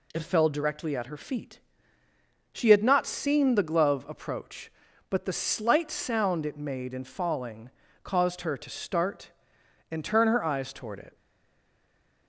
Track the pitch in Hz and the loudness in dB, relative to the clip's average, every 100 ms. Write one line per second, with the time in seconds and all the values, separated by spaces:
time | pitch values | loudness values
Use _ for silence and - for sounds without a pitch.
0 | _ 160 - 170 156 147 151 151 165 135 | _ -8 0 2 4 2 -4 -4 -4 -4
1 | 120 147 - 247 - - _ _ _ _ | -4 -10 -6 -6 -6 -20 _ _ _ _
2 | _ _ _ _ _ - 226 202 220 277 | _ _ _ _ _ 0 8 8 8 2
3 | - - 277 294 269 226 160 165 147 139 | 2 -6 0 4 4 4 2 4 4 2
4 | 135 - - 120 - - - _ _ _ | -4 -10 -6 -6 -8 -16 -16 _ _ _
5 | _ 190 - 175 - - 214 302 330 - | _ -4 -2 -4 -4 -2 2 2 2 -8
6 | - 226 196 170 147 147 147 131 127 127 | -4 0 2 0 -2 -4 -6 -4 -6 -6
7 | 127 - 175 147 123 110 123 _ _ _ | -8 -4 -2 -2 -4 -10 -16 _ _ _
8 | - 185 180 175 170 135 - - - 170 | -2 2 2 0 -6 -6 -8 -14 -4 0
9 | 185 - - _ _ _ _ _ _ 160 | 0 -4 -20 _ _ _ _ _ _ -10
10 | 147 214 226 233 165 135 131 - 117 101 | 0 2 4 2 0 -2 -4 -10 -10 -10
11 | - _ _ _ _ _ _ _ _ _ | -14 _ _ _ _ _ _ _ _ _
12 | _ _ | _ _